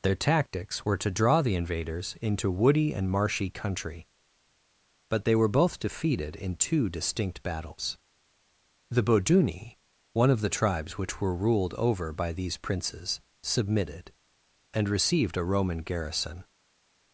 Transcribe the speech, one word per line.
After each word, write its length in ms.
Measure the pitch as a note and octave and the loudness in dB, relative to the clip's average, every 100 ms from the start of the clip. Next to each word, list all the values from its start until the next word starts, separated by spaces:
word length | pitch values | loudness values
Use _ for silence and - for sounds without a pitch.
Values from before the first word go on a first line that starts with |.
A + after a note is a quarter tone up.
Their 120 | G2 | 0
tactics 680 | G2 - D#3 - F2+ F#2 - | 0 2 2 0 -6 -8 -6
were 140 | - F#2+ | -2 0
to 140 | G#2+ | 0
draw 300 | F#2 A2 D#3 | 2 4 4
the 140 | C3 | 2
invaders 600 | F2+ E2+ E2 D#2+ E2 - - | 0 0 -2 -4 -6 -8 -6
into 280 | A2 G2+ G2+ | -2 0 0
woody 440 | F2+ B2 D3 D3+ | 4 4 4 0
and 160 | C3 F#2+ | 0 0
marshy 400 | G2 G#2+ - F#2+ | 0 0 -2 -4
country, 580 | - G#2 F#2 E2 E2 - _ _ _ _ _ _ _ _ _ _ | -4 -4 -4 -6 -12 -18 _ _ _ _ _ _ _ _ _ _
but 160 | A2 | -2
they 100 | A2+ | 2
were 120 | A2+ A2 | 4 4
both 320 | B2 F3 - | 4 2 0
defeated 560 | G#2 - E3 G#2 D2+ | -6 -2 -2 -2 -4
in 200 | - F#2+ | -6 -6
two 340 | F2 - D#3+ G#2 | -2 0 2 0
distinct 540 | E2+ - - G2 - | -2 -4 -2 -4 -4
battles. 560 | F#2 D#2+ D#2 - - - _ _ _ _ _ _ _ _ _ | -6 -6 -8 -10 -10 -10 _ _ _ _ _ _ _ _ _
The 140 | A#2 | 0
Boduni, 760 | A2 G#2+ F#2+ F#3 B2+ E2 - - _ _ _ | 4 4 6 4 4 -2 -14 -18 _ _ _
one 180 | A2+ B2+ | 2 4
of 100 | B2 | 4
the 80 | G#2 | 0
tribes 480 | - G#2+ E2+ D#2 - | 2 2 0 -4 -6
which 240 | F#2+ - | -6 -2
were 140 | G2 | -2
ruled 400 | F2+ G#2+ A2 F#2 | 0 2 2 0
over 360 | - A#2+ G2+ D#2+ | 0 0 0 -4
by 220 | D#2+ E2+ | -4 -4
these 240 | E2 F2+ - | -2 -4 -6
princes, 640 | - F#2+ - - F2 - _ _ | -4 -2 -4 -8 -8 -8 _ _
submitted, 680 | - - G2+ G#2 F2 F2 - _ _ _ _ _ _ | -4 -2 2 0 0 -8 -16 _ _ _ _ _ _
and 160 | A2 G2+ | -2 0
received 480 | G2+ - E3+ G2+ F#2 | 0 2 2 0 0
a 60 | |
Roman 400 | F2 G2 F#2+ E2+ | 0 2 0 -2
garrison. 600 | E2 F2 D#2 - E2 E2 - _ _ _ _ _ _ | -4 -4 -4 -4 -6 -10 -16 _ _ _ _ _ _